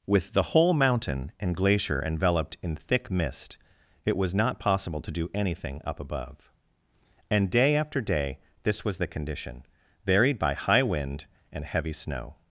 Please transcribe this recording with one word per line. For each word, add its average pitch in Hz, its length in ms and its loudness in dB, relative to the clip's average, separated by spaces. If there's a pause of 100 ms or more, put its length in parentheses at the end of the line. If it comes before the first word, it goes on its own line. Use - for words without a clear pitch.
With 101 260 2
the 98 100 4
whole 170 300 4
mountain 120 640 0
and 90 160 0
glacier 95 480 2
enveloped 80 580 0
in 82 140 -2
thick - 360 -4
mist 85 460 -2 (480)
it 110 120 2
was 92 160 0
not 110 260 0
possible 92 420 -2
to 78 100 -10
do 80 220 -4
anything 78 520 -4
up 78 140 -6
above, 69 520 -10 (800)
and 101 200 4
day 127 260 4
after 151 260 -2
day 73 380 -2 (240)
this - 200 -2
was 98 140 -2
the 87 100 -2
condition, 73 580 -8 (400)
varied 110 340 2
by 71 140 0
high 101 300 2
wind 71 420 -4 (260)
and 78 140 -6
heavy 78 280 -2
snow. 60 420 -6 (160)